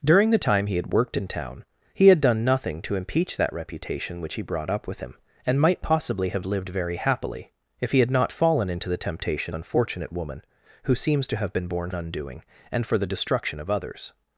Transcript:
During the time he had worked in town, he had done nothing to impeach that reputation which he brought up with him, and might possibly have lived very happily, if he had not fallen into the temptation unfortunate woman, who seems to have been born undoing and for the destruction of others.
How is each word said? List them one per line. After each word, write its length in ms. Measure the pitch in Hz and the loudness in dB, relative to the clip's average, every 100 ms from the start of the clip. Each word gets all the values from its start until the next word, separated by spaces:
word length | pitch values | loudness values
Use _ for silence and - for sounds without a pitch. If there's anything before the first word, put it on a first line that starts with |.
During 280 | 139 180 220 | 6 4 6
the 80 | 220 | 2
time 260 | - 101 | 4 2
he 120 | 104 87 | 2 -2
had 160 | - | 2
worked 220 | 107 123 | 0 0
in 120 | 139 95 | -4 -4
town, 360 | 82 64 65 - _ _ | -6 -8 -10 -16 _ _
he 140 | - 196 | 6 8
had 120 | 175 | 8
done 240 | 135 110 | 6 4
nothing 380 | 117 131 - 78 | 2 0 0 -6
to 120 | - | -4
impeach 420 | 98 90 - 90 - | -4 -2 -2 -2 0
that 160 | 87 | -2
reputation 680 | 85 82 78 - 73 - 87 | -2 -8 -10 -6 -6 -6 -6
which 140 | 82 | -6
he 80 | - | -6
brought 280 | 82 82 78 | -4 -4 -2
up 180 | 104 - | -4 -4
with 120 | 95 | -8
him, 160 | 64 - _ _ | -10 -12 _ _
and 160 | - 135 | 0 4
might 220 | 156 180 | 4 2
possibly 460 | - 160 - 98 92 | 0 0 0 0 0
have 140 | 98 | 0
lived 260 | 95 101 92 | -2 -2 -2
very 260 | 92 87 | -4 -2
happily, 560 | 87 139 131 - - - _ _ _ | -2 -2 -2 -4 -8 -12 _ _ _
if 120 | 123 | 2
he 80 | 131 | 4
had 100 | 123 | 4
not 220 | 131 123 | 2 0
fallen 360 | - 165 151 95 | 2 2 2 0
into 220 | 87 92 | -2 -2
the 80 | 90 | -2
temptation 580 | - 82 - 76 - | -4 -4 -4 -4 -4
unfortunate 600 | 82 - 117 117 90 80 | -8 -2 0 0 -4 -6
woman, 300 | 87 76 67 _ _ _ - | -6 -6 -8 _ _ _ -8
who 100 | - | -2
seems 320 | 123 - 147 135 | 0 2 0 0
to 100 | 104 | -2
have 160 | 101 | -2
been 140 | 92 90 | -2 -2
born 240 | 87 87 | -4 -4
undoing 480 | 90 82 82 69 64 _ - - | -6 -6 -6 -8 -10 _ -20 -6
and 160 | 117 113 | -4 0
for 100 | 107 | 0
the 80 | 92 | 0
destruction 540 | 92 - 127 - 73 | -2 0 -2 -2 -6
of 100 | 78 | -2
others. 440 | 101 78 - - _ _ | -2 -2 -10 -14 _ _